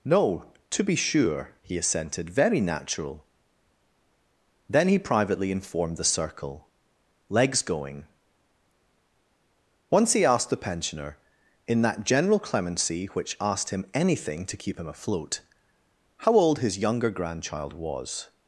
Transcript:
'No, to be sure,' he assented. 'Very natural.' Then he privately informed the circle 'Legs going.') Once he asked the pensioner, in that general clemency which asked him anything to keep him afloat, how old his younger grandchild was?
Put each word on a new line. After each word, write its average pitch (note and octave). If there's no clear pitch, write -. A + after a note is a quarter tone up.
'No, C3
to -
be G3
sure,' E2
he F2+
assented. E2
'Very C#3+
natural.' D#2
Then D3+
he G3
privately G2
informed E2+
the D#2+
circle D#2
'Legs B2+
going.') D2
Once A3
he G3+
asked B2
the -
pensioner, D#2+
in A#2
that A2
general F3+
clemency F2
which -
asked G2+
him F#2+
anything C3
to -
keep -
him E2
afloat, D#2
how A3+
old E3+
his G2
younger A2+
grandchild E2
was? D2+